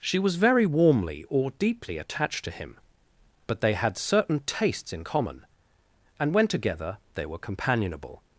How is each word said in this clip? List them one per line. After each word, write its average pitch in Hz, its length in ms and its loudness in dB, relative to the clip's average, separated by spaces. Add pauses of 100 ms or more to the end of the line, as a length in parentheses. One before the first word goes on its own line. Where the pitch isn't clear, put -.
She - 180 -2
was 190 160 2
very 233 300 6
warmly 139 640 4
or 135 220 0
deeply 208 480 -2
attached - 460 -4
to 85 60 -6
him, 71 260 -14 (680)
but - 160 -2
they 110 120 4
had 104 240 0
certain 196 440 0
tastes - 500 -4
in 82 140 -8
common, 82 380 -4 (760)
and 151 160 -2
when 214 140 4
together 98 500 -4 (160)
they 76 120 -4
were 78 120 -8
companionable. 92 880 -4 (140)